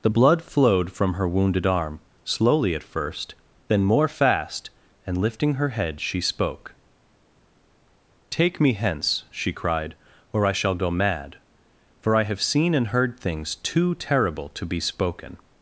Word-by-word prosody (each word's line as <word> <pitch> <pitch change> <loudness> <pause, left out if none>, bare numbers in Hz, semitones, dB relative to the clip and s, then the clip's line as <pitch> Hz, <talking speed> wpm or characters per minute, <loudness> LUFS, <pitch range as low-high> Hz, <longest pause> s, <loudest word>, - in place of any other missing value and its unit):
The 110 - +4
blood 130 +10 +5
flowed 100 - +3
from 95 -2 0
her 95 0 -1
wounded 95 0 +1
arm, 80 -5 -1 0.2
slowly - - +2
at - - -5
first, - - -6 0.3
then 105 -2 +3
more 130 +11 +4
fast, 145 -4 0 0.4
and 90 -1 -4
lifting 115 +9 0
her 145 +1 0
head 85 - -4
she 90 - -2
spoke. - - -2 1.5
"Take 170 0 +1
me 140 -4 +6
hence," 100 -8 0
she - - -3
cried, 80 -1 -3 0.4
"or 105 -1 +1
I 100 - +3
shall 95 -1 +1
go 90 0 -1
mad; 85 -5 -1 0.6
for 110 0 +2
I 110 - +5
have 105 -2 -5
seen 160 +3 +3
and 120 -6 +1
heard 125 +2 0
things 80 -6 -4
too 175 +1 0
terrible 90 - 0
to 95 - -8
be 85 0 -3
spoken!" 90 +1 -4
100 Hz, 160 wpm, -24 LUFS, 90-130 Hz, 1.5 s, me